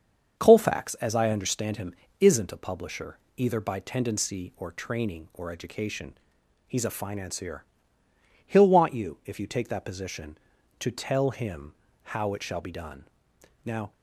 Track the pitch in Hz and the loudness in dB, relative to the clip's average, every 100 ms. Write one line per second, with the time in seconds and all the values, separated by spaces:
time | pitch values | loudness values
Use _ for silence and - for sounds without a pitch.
0 | _ _ _ _ - 226 - - - - | _ _ _ _ 10 10 8 -2 -6 -6
1 | 120 113 113 107 92 - 107 101 92 - | -2 2 2 0 -2 -4 -4 -6 -8 -12
2 | _ _ 196 123 92 - - 92 - - | _ _ 6 6 -2 -8 -10 -8 -8 -10
3 | - - _ - 123 113 104 98 - 131 | -12 -14 _ -4 -2 -2 -4 -6 -4 -4
4 | 120 107 - 98 90 - 87 - - 117 | -2 -2 -4 -6 -10 -10 -12 -10 -6 -4
5 | 113 82 78 - 85 85 - - 107 - | -4 -6 -14 -12 -10 -10 -10 -6 -6 -6
6 | 76 - _ _ _ _ _ 127 110 - | -12 -16 _ _ _ _ _ -4 -2 -4
7 | 98 101 92 - 90 76 _ _ _ _ | -8 -8 -8 -8 -8 -10 _ _ _ _
8 | _ _ _ _ _ 196 196 180 160 123 | _ _ _ _ _ 8 10 8 6 -2
9 | 92 73 - 95 101 - 110 101 - 92 | -6 -8 -12 -8 -4 -4 -4 -6 -6 -8
10 | 92 - 78 78 _ _ _ _ 123 - | -8 -10 -14 -16 _ _ _ _ -6 -6
11 | - 135 135 - 117 78 73 _ _ _ | -2 0 0 -2 -6 -6 -14 _ _ _
12 | - 110 104 101 - 90 90 85 80 69 | -10 -4 -2 -4 -6 -6 -6 -10 -12 -14
13 | - _ _ _ - _ 120 113 104 _ | -20 _ _ _ -20 _ -8 -6 -6 _